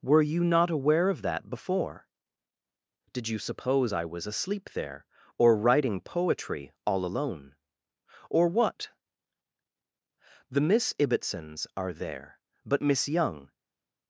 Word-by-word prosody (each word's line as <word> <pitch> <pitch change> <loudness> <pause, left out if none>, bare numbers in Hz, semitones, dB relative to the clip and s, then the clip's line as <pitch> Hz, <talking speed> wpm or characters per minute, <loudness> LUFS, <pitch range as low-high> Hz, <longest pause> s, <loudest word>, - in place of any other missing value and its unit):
"Were 155 +4 +6
you 155 +3 +1
not 170 0 +4
aware 155 +4 +3
of 195 - -2
that - - -3
before? 185 -1 -4 1.1
Did 125 -3 -5
you 110 -1 -2
suppose 125 0 -1
I 85 -4 -1
was 85 0 -7
asleep 190 - -4
there, - - -7 0.3
or 120 -2 +7
writing 120 -2 +3
poetry 170 - -3
all 95 -3 +1
alone, 85 - -5 0.7
or 170 +1 +4
what? 220 +6 0 1.6
The 140 +2 +1
Miss 220 +10 +3
Ibbotsons 85 - -1
are 95 -1 -4
there, - - -9 0.3
but 140 - +1
Miss 140 -2 +2
Young." 120 - -1
135 Hz, 125 wpm, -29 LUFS, -, 1.6 s, or